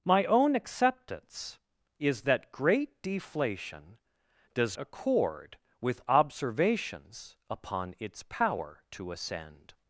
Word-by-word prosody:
My 185 +2 +6
own 270 +5 +6
acceptance 255 +1 -2 0.4
is 140 -7 0
that 130 0 +2
great 240 - +2
deflation 115 - -5 0.5
does 120 -5 0
accord - - -1 0.2
with 125 +1 -2
observations 150 - +1
upon 90 -1 -6
its 105 -4 -9
power - - -2
to 90 -2 -9
ascend. 80 -3 -9
130 Hz, 95 wpm, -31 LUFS, -, 0.5 s, My